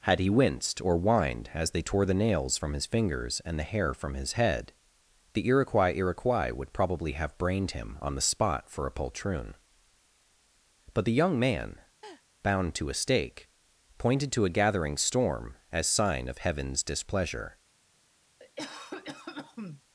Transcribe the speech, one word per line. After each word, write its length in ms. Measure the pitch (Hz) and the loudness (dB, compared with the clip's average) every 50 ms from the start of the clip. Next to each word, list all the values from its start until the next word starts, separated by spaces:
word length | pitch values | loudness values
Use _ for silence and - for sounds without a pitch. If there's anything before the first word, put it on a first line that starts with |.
Had 160 | - 98 92 | 4 2 2
he 140 | - 92 95 | 4 4 4
winced 500 | 104 123 135 95 67 - - - - - | 6 6 6 4 2 -2 -4 -6 -6 -2
or 160 | - 92 85 | 2 2 2
whined 540 | 85 90 107 117 110 80 67 60 57 53 - - | 4 4 4 4 4 4 2 -2 -4 -8 -8 -4
as 180 | 82 82 - | -2 -2 0
they 120 | - 85 82 | 0 -2 -2
tore 240 | - - 98 98 | 0 2 2 4
the 80 | 95 92 | 4 4
nails 420 | 95 107 113 101 76 67 65 - | 4 4 4 2 2 0 -2 -2
from 160 | - - 76 | -2 -2 -4
his 140 | 73 71 - | -2 -4 -4
fingers 560 | - - 117 113 95 71 62 60 58 - - | -2 0 0 2 0 0 -2 -4 -6 -6 -6
and 180 | - - 82 78 | -6 -4 -4 -4
the 80 | 73 | -4
hair 260 | - - 104 92 73 65 | -2 -2 0 0 0 -2
from 200 | - - 76 67 | -4 -6 -6 -6
his 200 | 67 67 - - | -6 -6 -4 -2
head, 380 | 117 120 104 71 55 - - _ _ _ _ _ _ _ _ _ _ _ _ _ | 0 2 2 0 -2 -4 -10 _ _ _ _ _ _ _ _ _ _ _ _ _
the 120 | 110 - | -2 2
Iroquois 480 | 120 127 139 131 - - 107 92 90 - | 4 4 4 4 4 4 4 4 4 4
Iroquois 600 | 90 95 92 85 - - 123 123 107 73 60 58 | 2 0 0 0 0 0 0 2 2 0 -2 -4
would 180 | 62 67 - | -6 -8 -8
probably 400 | - - 95 87 92 73 82 78 67 | 0 0 0 0 0 -2 -2 -4 -2
have 240 | 76 80 73 - | -2 -4 -6 -4
brained 340 | - 87 90 92 98 98 90 | -2 0 0 2 0 0 -2
him 260 | - - 55 53 - - | -4 -6 -10 -10 -12 -6
on 140 | - 71 69 | -6 -4 -2
the 60 | 67 | 0
spot 480 | - - - _ 110 101 76 - - - | 0 0 2 _ 0 0 0 -2 -6 -8
for 180 | - - 71 | -6 -4 -4
a 40 | 67 | -4
poltroon; 640 | - - 73 64 - - - 98 92 73 57 50 - - _ _ _ _ _ _ _ _ _ _ _ _ _ _ _ _ _ _ _ _ _ _ _ _ _ - _ | -4 -4 -6 -6 -6 -6 -4 -4 -4 -4 -6 -8 -14 -18 _ _ _ _ _ _ _ _ _ _ _ _ _ _ _ _ _ _ _ _ _ _ _ _ _ -2 _
but 100 | 120 98 | 0 2
the 160 | 117 113 131 | 4 4 4
young 180 | 165 190 165 | 4 4 4
man, 440 | 117 117 135 107 67 57 52 - - - _ _ _ - 415 349 _ _ _ _ _ | 2 2 2 2 0 -4 -8 -12 -16 -20 _ _ _ -20 -20 -20 _ _ _ _ _
bound 320 | - 101 98 95 92 82 - | 0 0 2 2 0 -2 -2
to 160 | - - 71 | -4 -6 -4
a 40 | 67 | -4
stake, 540 | - - - 131 110 69 60 - - - _ _ _ _ _ _ _ _ _ _ | -4 0 2 2 2 0 -2 -10 -18 -20 _ _ _ _ _ _ _ _ _ _
pointed 320 | _ - 120 131 139 143 135 - | _ 0 2 2 2 0 -2 2
to 100 | 120 104 | 2 2
a 60 | 92 | 2
gathering 480 | 85 104 101 107 98 92 80 73 73 | 4 4 4 4 4 2 0 0 -2
storm 580 | - - - - 123 123 92 69 57 58 55 65 - _ _ | -2 -2 0 2 2 2 2 0 -2 -6 -10 -14 -18 _ _
as 160 | - 82 80 | -2 -2 0
sign 400 | - - - 107 98 76 64 62 | 2 2 2 2 2 0 -2 -4
of 120 | 64 64 - | -6 -8 -4
Heaven's 440 | - 92 78 73 67 67 67 - - | -2 -2 -2 -2 -4 -4 -4 -4 -4
displeasure. 760 | - 71 - - - - 95 90 - - 60 - - - _ _ _ _ _ _ _ _ _ _ _ _ _ _ _ _ _ - _ _ - 302 - - - - - - 339 - 320 - - - 330 320 294 285 - _ 240 208 170 147 139 _ _ | -4 -6 -6 -6 -4 -2 -2 -2 -2 -4 -8 -10 -12 -14 _ _ _ _ _ _ _ _ _ _ _ _ _ _ _ _ _ -20 _ _ -12 -10 -10 -12 -16 -14 -14 -14 -12 -12 -14 -16 -12 -14 -14 -12 -12 -16 -14 _ -12 -12 -12 -12 -16 _ _